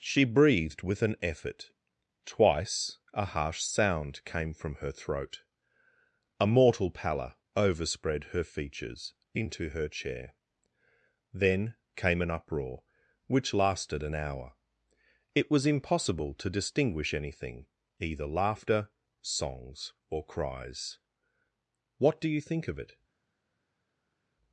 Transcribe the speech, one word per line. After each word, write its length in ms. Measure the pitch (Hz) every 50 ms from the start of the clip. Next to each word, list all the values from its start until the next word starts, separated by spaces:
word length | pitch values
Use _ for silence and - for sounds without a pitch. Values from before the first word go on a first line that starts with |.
| -
She 200 | - - 143 139
breathed 580 | 123 107 135 151 151 127 87 80 78 - -
with 220 | - 90 104 - 117
an 120 | 104 104 -
effort; 520 | - 87 76 - - - - - - - _ _ _ _ _ _ _ _ _ _ _
twice 720 | - - - 110 95 73 76 92 - - - - - - _ _ _ -
a 100 | 107 101
harsh 380 | 90 - 80 76 80 80 -
sound 640 | - - - - 107 101 87 78 76 71 67 - _
came 260 | - - 85 80 80
from 260 | 78 - - 78 71
her 140 | - 69 69
throat; 520 | 69 - - - 76 69 69 - - - _ _ _ _ _ _ _ _ _ _ _ _ _ _ _ _ _ _ _ _
a 80 | 104
mortal 420 | 104 113 131 131 120 113 - 101 87
pallor 460 | - - - 85 76 69 62 65 - _ _ _ _
overspread 800 | 101 104 98 87 80 82 - - - - 80 76 73 - - -
her 100 | 87 82
features 720 | - - 80 73 71 - - - 57 58 - - - _ _ _ _ _
into 360 | 113 110 80 - - 87 76
her 180 | 69 82 76
chair. 460 | 76 - - - 71 62 62 64 67 _ _ _ _ _ _ _ _ _ _ _ _ _ _ _ _ _ _ _ _
Then 440 | - 92 98 95 92 95 104 117 - _ _ _ _
came 240 | - - 90 87 87
an 100 | 87 85
uproar 520 | 82 82 _ - 80 73 67 64 64 - _ _ _ _ _ _ _ _ _
which 260 | - 127 135 127 - -
lasted 480 | 101 95 98 92 - - - 80 73
an 120 | 73 76 78
hour. 420 | 76 73 73 71 65 62 65 _ _ _ _ _ _ _ _ _ _ _ _ _ _ _ _ _
It 160 | 147 143 -
was 160 | 151 143 131
impossible 680 | 151 147 139 - - 175 170 - - 95 78 76 73 69
to 240 | - - 95 87
distinguish 560 | 101 - - _ - 143 120 82 78 73 - -
anything, 540 | 76 73 71 - _ - 64 60 60 - _ _ _ _ _ _
either 280 | _ 92 82 78 71 73
laughter, 640 | 73 78 87 95 104 107 - - - 110 107 104 - _ _ _ _ _ _
songs 720 | - - - - - 69 65 64 62 65 67 - - - _ _ _ _
or 120 | - 78
cries. 800 | 73 - - 85 78 67 65 65 62 62 64 - - - - _ _ _ _ _ _ _ _ _ _ _ _ _ _ _ _ _ _ _ _
"What 240 | _ 123 147 156 _
do 80 | -
you 140 | 160 151 151
think 260 | - - 165 165 -
of 100 | - 80
it?" 200 | 69 60 - - _ _ _ _ _ _ _ _ _ _ _ _ _ _ _ _ _ _ _ _ _ _ _ _ _ _ _ _ _ _ _